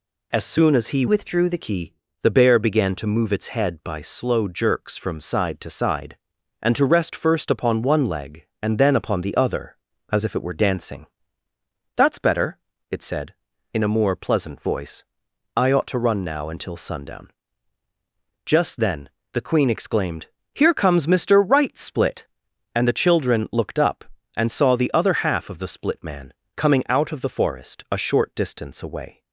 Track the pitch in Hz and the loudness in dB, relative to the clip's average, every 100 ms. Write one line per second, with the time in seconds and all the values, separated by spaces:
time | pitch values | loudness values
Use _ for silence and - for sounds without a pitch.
0 | _ _ _ 113 - - 160 135 - 139 | _ _ _ 0 2 4 6 4 2 0
1 | 131 208 - 175 175 170 - 95 80 _ | 2 0 0 0 0 -2 -4 -4 -4 _
2 | _ _ 113 95 127 120 107 104 98 92 | _ _ 2 6 6 6 4 2 2 -2
3 | 107 110 113 101 - 117 98 82 87 78 | -2 0 0 -2 -2 -2 -2 -4 -10 -8
4 | 73 - 123 120 101 85 113 92 - - | -6 -6 -2 -2 -2 -2 0 0 -4 -6
5 | 95 80 - 113 87 76 82 - 117 76 | -6 -4 -2 0 -2 -4 -6 -2 -2 -2
6 | 73 - _ _ _ _ 117 120 135 170 | -6 -18 _ _ _ _ 0 2 4 2
7 | 160 - 160 160 - 127 120 110 123 156 | 0 -2 0 0 0 0 0 0 2 2
8 | 120 78 69 78 _ _ 107 110 139 131 | 0 -2 -8 -16 _ _ -2 2 4 2
9 | - 95 95 - 127 76 64 _ _ _ | 0 -2 0 2 2 -2 -8 _ _ _
10 | _ 104 104 92 87 80 104 95 - 71 | _ -2 0 -4 -6 0 0 0 -4 -8
11 | 73 _ _ _ _ _ _ _ _ - | -16 _ _ _ _ _ _ _ _ 0
12 | 294 - 113 82 117 - _ _ _ 92 | 0 2 -2 0 -2 -4 _ _ _ -6
13 | - 80 71 _ _ _ _ 110 107 110 | -4 -4 -8 _ _ _ _ -2 0 2
14 | 104 92 - 110 - 71 95 71 73 - | 0 -2 -2 -2 -2 -6 -4 -4 -6 -14
15 | _ _ _ _ _ 117 127 139 - 123 | _ _ _ _ _ -2 0 0 -2 -2
16 | 117 104 87 78 76 82 - 85 - 76 | -2 -2 -4 -6 -6 -8 -8 -6 -4 -4
17 | 71 50 - _ _ _ _ _ _ _ | -8 -14 -18 _ _ _ _ _ _ _
18 | _ _ _ _ - 156 170 - 107 76 | _ _ _ _ 0 0 0 0 -2 -2
19 | 71 _ _ - - 160 135 107 - 110 | -8 _ _ -8 0 2 2 0 0 0
20 | 92 82 - _ _ - 311 - 190 175 | 0 -6 -12 _ _ 2 2 4 2 2
21 | 147 180 - 202 196 277 285 - - - | 2 2 6 4 6 2 2 -2 -2 2
22 | 95 - - _ _ _ _ 120 120 120 | 0 0 -20 _ _ _ _ -2 0 2
23 | 180 170 127 113 107 117 107 - 123 - | 2 2 2 0 0 -2 -2 0 0 -2
24 | - - _ - 113 - 135 123 123 160 | -18 -20 _ -4 -2 2 2 4 2 2
25 | 190 170 160 101 - 85 92 - 98 - | 0 0 -2 -4 -6 -8 -4 -2 -4 -4
26 | 80 71 67 _ _ - 151 135 - 131 | -8 -10 -14 _ _ -2 2 2 2 -2
27 | 151 143 127 - 90 65 - - - - | -2 -4 -6 0 -2 -2 -10 -12 -6 -4
28 | - 139 - - 95 - 71 - 80 80 | 0 0 0 -2 -4 -4 -8 -8 -8 -8
29 | 67 _ _ | -10 _ _